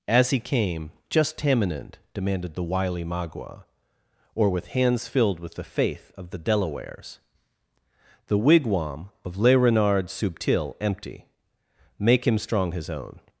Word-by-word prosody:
"As 125 +3 +5
he 135 - +2
came, 95 - -2 0.2
just 155 -1 +2
Tamenund," 110 - 0 0.2
demanded 95 -4 -3
the 90 - -3
wily 90 0 -2
Magua, 85 -1 -7 0.7
"or 110 -2 +3
with 90 -2 -3
hands 125 -3 +1
filled 115 -8 +1
with 85 -1 -11
the - - -7
faith - - -3
of 90 -2 -12
the 95 - -6
Delawares? 90 -3 -3 1.1
The 105 - +2
wigwam 100 - +3
of 90 0 -9
Le 125 +5 +6
Renard 105 -7 +3
Subtil 95 -7 -2
empty. 105 -1 -5 0.7
Make 120 +5 +4
him 115 -3 +4
strong 95 -5 -1
his 85 -3 -6
own." 75 -5 -9
100 Hz, 140 wpm, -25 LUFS, 90-120 Hz, 1.1 s, Le